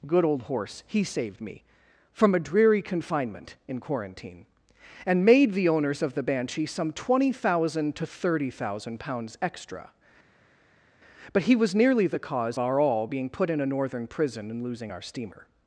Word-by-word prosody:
Good 175 +4 +3
old 145 -5 0
horse, 105 0 -6
he 215 -2 0
saved 110 - -6
me - - -12 0.5
from 215 -3 +4
a - - +3
dreary 210 +7 +5
confinement 155 - -5
in 130 -2 -6
quarantine, 95 - -8 0.6
and 180 0 +3
made 240 -1 +8
the 185 -3 +2
owners 145 -2 +1
of 155 -5 -1
the 140 - -3
Banshee 130 +3 -2
some 160 0 -4
twenty 260 - +2
thousand 160 - 0
to 165 - -5
thirty 160 -5 -2
thousand 110 0 -7
pounds 115 -1 -8
extra, 180 -2 -7 1.4
but 200 - +2
he 255 +4 +6
was 225 -4 +1
nearly 225 -4 +5
the - - -4
cause 120 -3 -4
our 125 +3 +1
all 115 -7 +2
being 130 0 -5
put 185 +7 -2
in 160 -3 -1
a 140 - -1
Northern 135 -3 -3
prison 115 -7 -4
and 115 +2 -7
losing 120 -3 -8
our - - -11
steamer. - - -11
145 Hz, 170 wpm, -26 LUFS, 120-180 Hz, 1.4 s, made